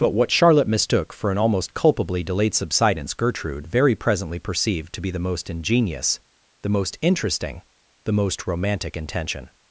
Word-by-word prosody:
But - - +2
what 120 +2 +2
Charlotte 160 -4 +6
mistook 110 -4 +1
for 105 - -3
an 95 - -1
almost 105 -3 0
culpably 90 -1 +2
delayed 100 +3 0
subsidence - - +2
Gertrude 80 - -4
very 125 - +4
presently 90 -7 -2
perceived 90 -2 -2
to - - -8
be 95 - -4
the 90 - -5
most 90 0 -4
ingenious, 90 +4 0 0.4
the 100 - -3
most 100 -3 -1
interesting, 160 - 0 0.4
the 110 - -1
most 100 -3 -1
romantic 90 -1 -3
intention. 80 +1 -6
95 Hz, 160 wpm, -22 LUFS, 85-110 Hz, 0.4 s, Charlotte